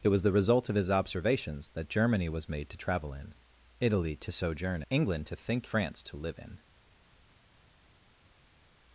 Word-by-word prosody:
It 105 - +6
was 100 -1 +4
the 105 - +5
result 120 +5 +5
of 105 - 0
his 100 -3 +2
observations 95 -6 +1
that 80 -1 -7
Germany 110 -3 +2
was 80 0 -5
made 75 -2 -6
to - - -13
travel 80 -6 -3
in, 70 +1 -14 0.4
Italy 95 -10 +2
to - - -8
sojourn 85 +1 -1
England 125 - +1
to - - -7
think 120 +1 -3
France 110 -3 -1
to - - -10
live 80 +2 -7
in. - - -16
90 Hz, 160 wpm, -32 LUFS, 80-105 Hz, 0.4 s, It